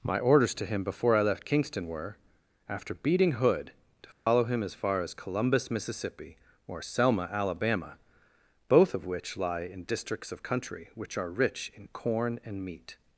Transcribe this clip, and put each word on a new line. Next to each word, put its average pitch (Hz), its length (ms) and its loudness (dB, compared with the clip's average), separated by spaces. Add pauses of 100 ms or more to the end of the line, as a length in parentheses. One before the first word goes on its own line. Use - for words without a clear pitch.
My 98 140 0
orders 123 380 4
to 107 100 -6
him 98 180 -2
before 113 320 2
I 107 60 4
left 104 240 0
Kingston 143 420 -2
were, 82 300 -8 (500)
after 101 280 -6
beating 175 380 2
Hood, 110 380 2 (300)
to - 80 -20
follow 117 360 4
him 117 180 0
as 92 100 -4
far 98 280 0
as 85 120 -6
Columbus, 117 560 0
Mississippi, - 680 -6 (300)
or 85 140 -8
Selma, 117 440 2
Alabama, 95 760 -2 (720)
both 175 260 8
of 87 100 -6
which 90 300 -6
lie 87 280 -2
in 90 200 -10
districts - 480 -6
of 87 100 -8
country 87 540 -6
which - 220 -8
are 92 120 -4
rich - 460 -2
in 101 140 -18
corn 117 560 -2
and 98 180 -6
meat. 87 360 -12 (180)